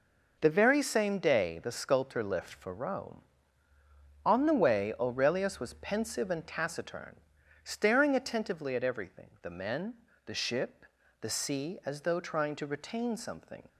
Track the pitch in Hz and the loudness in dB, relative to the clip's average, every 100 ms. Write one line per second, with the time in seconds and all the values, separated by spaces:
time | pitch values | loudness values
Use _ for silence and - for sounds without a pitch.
0 | _ _ _ _ 156 165 233 285 269 226 | _ _ _ _ 2 6 6 6 2 0
1 | 208 202 170 123 87 85 120 - - 131 | 0 2 4 4 4 -4 -8 -8 2 2
2 | 131 127 101 90 - - - 92 135 110 | 2 -4 -2 -2 -4 -14 -12 -8 -8 -8
3 | 95 82 _ _ _ _ _ _ _ - | -10 -16 _ _ _ _ _ _ _ -20
4 | - - 175 233 302 294 151 104 101 - | -20 -4 2 4 4 6 6 4 0 -2
5 | 123 123 139 185 196 - 123 - - 208 | -2 4 4 4 -2 -4 -10 -10 -4 -2
6 | 220 - 202 165 165 - 160 - - 78 | -2 -4 -2 -4 -4 -4 -4 -4 -10 -12
7 | - - _ _ _ _ - - 208 247 | -14 -20 _ _ _ _ -14 2 4 6
8 | 294 269 269 226 214 165 139 127 127 117 | 4 2 0 -4 -4 -4 -2 0 -2 -2
9 | 90 - - _ 87 87 98 135 202 247 | -10 -12 -20 _ -12 -8 -4 -4 -6 -12
10 | _ _ - 107 - 120 170 _ - _ | _ _ -8 -6 -2 -2 -4 _ -20 _
11 | _ _ 113 - - 139 147 208 - 147 | _ _ -6 -4 -2 -4 -4 -8 -8 -4
12 | 170 170 170 160 147 147 147 143 - 233 | -2 -2 -2 -2 -2 -4 -6 -8 -6 -6
13 | 240 226 123 80 - - - | -4 -4 -8 -12 -14 -18 -16